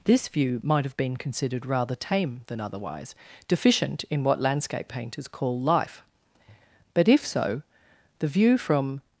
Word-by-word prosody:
This 240 +4 +5
view 130 -5 0
might 150 -1 +2
have 135 -1 -8
been 130 -1 -2
considered 125 0 -4
rather 130 -1 -1
tame 130 -2 -2
than 120 - -8
otherwise, 95 -8 -8 0.3
deficient 235 -2 +3
in 150 -2 -1
what 135 -1 +2
landscape 135 +2 -1
painters 125 +3 -9
call 125 -2 -3
"life." 160 +5 +1 0.9
But 170 0 +4
if 270 +6 +7
so, - - -2 0.6
the 155 - 0
view 220 - +5
from 140 - -1
135 Hz, 150 wpm, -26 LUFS, 125-160 Hz, 0.9 s, if